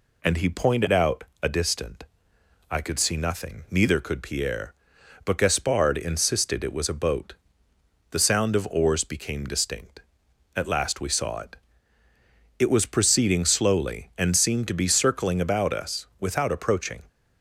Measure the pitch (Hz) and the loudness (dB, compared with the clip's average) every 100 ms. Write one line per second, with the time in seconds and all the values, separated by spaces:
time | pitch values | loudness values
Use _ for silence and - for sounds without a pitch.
0 | _ _ 85 85 90 - 127 123 98 95 | _ _ 0 2 0 0 0 2 4 4
1 | 80 - - _ - 82 82 - - - | 4 0 -10 _ -2 -2 -2 -4 -8 -14
2 | - _ _ _ _ _ _ 78 76 78 | -20 _ _ _ _ _ _ -6 -4 -2
3 | - 80 85 85 - 53 - 90 98 80 | -2 -2 -4 -4 -10 -14 -4 2 4 2
4 | - 67 - 69 69 57 52 _ _ _ | 0 -8 -6 -4 -4 -4 -10 _ _ _
5 | - - - 92 98 - - 120 76 71 | -20 -10 -4 2 2 2 0 4 2 2
6 | 82 80 - 117 - - - 76 - 76 | -2 -2 0 0 -2 -2 -4 -4 -4 -2
7 | 85 69 - - _ _ _ _ _ _ | 0 -2 -6 -20 _ _ _ _ _ _
8 | _ - - 104 110 104 98 82 80 78 | _ 0 2 2 2 0 0 2 2 2
9 | - 80 - 73 71 73 - 58 - - | -2 -8 -8 -8 -4 -4 -4 -6 -14 -20
10 | _ _ _ _ _ - 90 78 73 - | _ _ _ _ _ -6 -2 -2 -2 -4
11 | 69 - 58 55 53 - _ _ _ _ | -4 -2 -4 -6 -10 -18 _ _ _ _
12 | _ _ _ _ _ _ - 120 - - | _ _ _ _ _ _ 2 2 2 2
13 | 101 - 110 90 85 - 104 95 67 58 | 4 4 4 2 2 2 4 2 0 -8
14 | - - 90 90 - 117 113 87 90 - | -14 -2 2 2 2 0 -2 -2 2 4
15 | 131 127 98 90 85 104 98 53 - - | 2 2 0 0 0 0 0 -2 -6 -10
16 | - _ 95 147 139 87 - 95 - 62 | -10 _ -4 -2 -2 -2 0 0 -2 -12
17 | - _ _ _ | -18 _ _ _